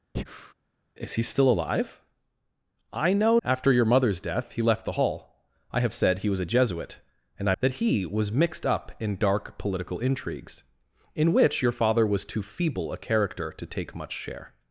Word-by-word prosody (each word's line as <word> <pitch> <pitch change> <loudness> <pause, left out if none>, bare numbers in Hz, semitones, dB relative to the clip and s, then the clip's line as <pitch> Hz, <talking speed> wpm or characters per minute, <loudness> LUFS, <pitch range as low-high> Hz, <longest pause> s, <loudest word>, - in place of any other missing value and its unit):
"Is - - -2
he 115 - +1
still 135 +3 +3
alive?" 120 - 0 0.9
"I 180 +5 +1
know. 220 +3 +4
After 130 - +2
your 120 -2 +4
mother's 115 -6 +3
death 85 -4 -4
he 115 - -3
left 115 -1 +2
the - - -5
hall. - - -3 0.2
I - - 0
have - - 0
said 90 0 +3
he 105 - -2
was 95 -2 0
a 90 - -1
Jesuit, 115 -5 0 0.4
and 100 0 -1
I 95 - +4
that 130 0 0
he 225 - +1
was 105 +3 -1
mixed 160 +7 +1
up - - -2
in 105 -4 -3
dark 100 0 -1
political 90 -3 -4
intrigues, 130 +2 -4 0.5
in 160 +2 +2
which 150 - +4
your 120 -1 +3
father 110 -1 +2
was 100 -1 0
too 110 - -4
feeble 155 - -3
a - - -6
character 110 -3 -1
to - - -10
take - - -7
much - - -8
share. - - -9
115 Hz, 185 wpm, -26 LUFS, 100-130 Hz, 0.9 s, know